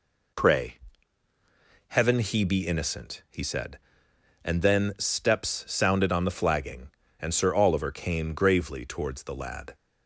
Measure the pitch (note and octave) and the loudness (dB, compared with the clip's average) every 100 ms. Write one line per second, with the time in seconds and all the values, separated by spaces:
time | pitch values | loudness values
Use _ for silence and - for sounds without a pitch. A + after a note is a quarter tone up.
0 | _ _ _ - F#2 C#2 B1 - - _ | _ _ _ 2 4 4 -2 -12 -20 _
1 | _ _ _ _ _ _ _ _ _ - | _ _ _ _ _ _ _ _ _ 2
2 | A#2 B2 G#2 A2 F#2+ F#2+ F2 D#2+ D2+ - | 4 2 0 0 2 0 0 -2 -2 -8
3 | - - _ - - C2 A#1 - _ _ | -12 -18 _ -10 -6 -6 -6 -14 _ _
4 | _ _ _ _ - E2+ G2+ G2+ G2+ G2+ | _ _ _ _ -4 2 4 4 0 -4
5 | - - A#2 G#2+ - - - - G2 F#2+ | -6 0 2 2 0 -8 -8 0 2 4
6 | F#2+ F2 F2+ - E2+ D#2 B1+ B1 C2 _ | 2 2 -2 0 0 0 -4 -12 -16 _
7 | _ _ D#2+ - F#2 F2 G2+ D#2 D2 - | _ _ -4 0 2 4 4 4 -2 -6
8 | - E2 D#2+ D#2 G2 F#2 D#2+ C2+ B1 - | -4 -2 -4 2 4 4 0 -10 -10 -6
9 | C#2+ C2+ - C2 B1+ - - - _ _ | -6 -6 -10 -8 -8 -10 -14 -20 _ _